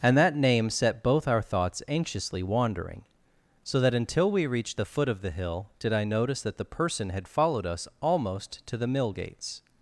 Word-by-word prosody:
And 125 +3 +6
that 155 +1 +7
name 125 -6 +4
set 115 0 +1
both 145 +4 +3
our 115 -3 +4
thoughts 90 -2 -2
anxiously 125 - -2
wandering; 105 -2 -1 0.6
so 135 - 0
that 130 -1 +5
until 155 - +2
we 190 -6 +2
reached 120 -5 -3
the 105 - -1
foot 145 +6 0
of 105 -6 -2
the 95 -2 -4
hill 90 +3 -6
did 115 - -1
I 110 -1 +2
notice 115 +5 0
that 110 - -5
the - - -5
person 160 - -2
had 95 -1 -6
followed 155 - +2
us 85 -1 -5
almost 140 - -1
to 120 - -5
the 120 +1 -2
mill 130 -3 0
gates. 95 - -8
115 Hz, 200 wpm, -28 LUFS, 100-140 Hz, 0.6 s, that